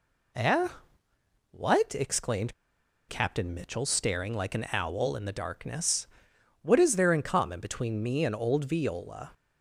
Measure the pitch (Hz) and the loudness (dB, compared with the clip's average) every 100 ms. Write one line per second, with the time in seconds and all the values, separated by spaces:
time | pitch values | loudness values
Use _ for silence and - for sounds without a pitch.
0 | _ _ _ - 120 285 359 - _ _ | _ _ _ 0 2 4 2 -6 _ _
1 | _ _ _ _ _ - - 247 - - | _ _ _ _ _ -4 2 4 4 -2
2 | 135 - - 104 113 - _ _ _ _ | -2 -2 -2 -2 -2 -6 _ _ _ _
3 | _ - 104 - 87 87 - 113 135 - | _ -4 -2 -2 -4 -6 -6 -6 -2 0
4 | 113 87 98 117 95 110 - 104 85 92 | 0 -2 -2 -4 -2 -4 -2 -4 -2 -2
5 | 127 131 101 101 87 - - 127 - - | -2 -2 -6 -6 -6 -8 -8 -4 -2 -2
6 | - - _ _ _ _ 143 254 349 190 | -4 -20 _ _ _ _ 4 6 6 6
7 | 180 160 - 180 95 87 107 - 120 110 | 4 4 2 0 0 -6 -8 -4 -2 -2
8 | 113 139 151 107 117 147 135 165 127 87 | -2 0 0 0 2 2 0 -2 -2 -4
9 | - - - - _ _ | -10 -14 -14 -18 _ _